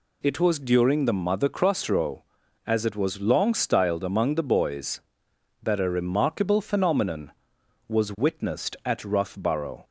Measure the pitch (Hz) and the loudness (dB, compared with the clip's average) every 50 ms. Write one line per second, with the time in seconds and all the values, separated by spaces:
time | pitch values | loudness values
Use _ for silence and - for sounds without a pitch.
0 | _ _ _ _ - 143 135 - 170 175 165 147 139 120 123 123 120 127 143 151 | _ _ _ _ -4 -4 0 2 2 2 2 0 0 4 4 6 6 4 4 2
1 | 143 120 104 95 87 87 92 98 135 139 - - - 196 190 - - - 101 87 | 2 0 0 0 0 -2 0 0 0 -2 0 2 0 0 0 -2 -2 0 0 0
2 | 80 73 67 - _ _ _ _ _ _ _ _ _ - 113 110 110 113 98 104 | 0 -2 -6 -10 _ _ _ _ _ _ _ _ _ -2 -2 0 0 -2 -2 -2
3 | 98 95 98 98 101 107 123 151 196 233 220 - - - - 98 92 87 85 82 | -2 -2 -2 -2 2 2 4 4 4 2 0 -2 0 2 2 4 4 2 0 -2
4 | 92 92 95 107 117 139 151 160 156 131 110 92 82 73 71 71 67 - - - | -2 -2 0 0 0 0 0 -2 0 2 2 2 2 0 -4 -6 -8 -8 -10 -10
5 | _ _ _ _ _ _ _ _ _ _ _ _ - 113 104 95 95 92 90 90 | _ _ _ _ _ _ _ _ _ _ _ _ -2 -2 0 0 0 0 0 -2
6 | 87 90 90 101 120 156 - - 202 180 208 214 - - - 196 190 175 151 127 | -2 0 0 0 0 0 0 -4 0 0 0 -2 0 -2 -2 0 0 0 2 0
7 | 107 95 80 78 76 71 _ _ _ _ _ _ _ _ _ _ _ - 110 110 | 0 -2 -4 -8 -10 -14 _ _ _ _ _ _ _ _ _ _ _ -2 0 0
8 | 107 101 101 95 123 160 - _ 113 92 78 73 - - - - _ 123 117 - | 0 0 -2 -2 -2 -2 0 _ -4 -4 -4 -6 -8 -10 -12 -8 _ -4 -4 -4
9 | - 104 101 98 98 - - 98 87 87 80 76 73 69 65 58 - _ | -4 0 0 0 0 -2 -6 -4 -4 -2 -2 -2 -4 -8 -10 -12 -16 _